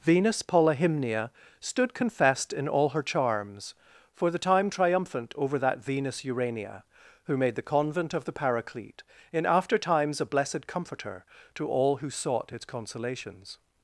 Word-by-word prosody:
Venus 185 +7 +5
Polyhymnia 155 -9 +3 0.3
stood 255 0 0
confessed 210 - +2
in 145 +1 -3
all 145 +1 +4
her 155 +2 -1
charms, 105 -7 -2 0.4
for 175 - +1
the 175 - -2
time 190 +2 +4
triumphant 180 - 0
over 140 +1 0
that 130 -1 0
Venus 135 -1 -3
Urania 120 -5 -4 0.4
who 140 - -1
made 130 -2 +2
the - - -5
convent 150 +3 0
of 165 - -3
the - - -6
Paraclete 125 -5 -4 0.3
in 160 0 0
after 185 +6 +4
times 150 -6 +1
a - - 0
blessed 140 +1 -1
comforter 105 - -8 0.3
to - - -5
all 135 +2 +2
who 145 0 -7
sought - - -3
its 120 - -11
consolations. 115 -4 -9
140 Hz, 150 wpm, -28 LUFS, 125-170 Hz, 0.4 s, Venus